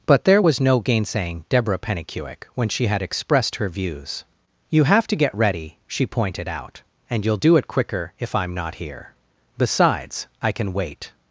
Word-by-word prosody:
But 140 -3 +5
there 195 +2 +8
was 165 -9 +4
no 130 -2 +4
gainsaying 100 -8 -1
Deborah 110 -7 +2
Pennycuick 105 -9 -7
when 120 -3 -1
she 120 +3 0
had 100 -2 0
expressed 90 - +1
her 100 - -2
views. 80 -6 -6 0.5
"You 155 -1 +5
have 205 +9 +5
to 210 - 0
get 145 -7 +1
ready," 90 -8 -1
she - - -1
pointed - - -3
out, - - -9 0.3
"and 110 -3 -2
you'll 110 -1 +2
do 160 - +6
it 140 - +2
quicker - - -3
if - - -6
I'm 90 -1 -1
not 85 -2 -6
here. - - -11 0.4
Besides, - - +1 0.2
I - - +1
can 95 -2 -4
wait." 90 -6 -6
105 Hz, 180 wpm, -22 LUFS, 90-130 Hz, 0.5 s, there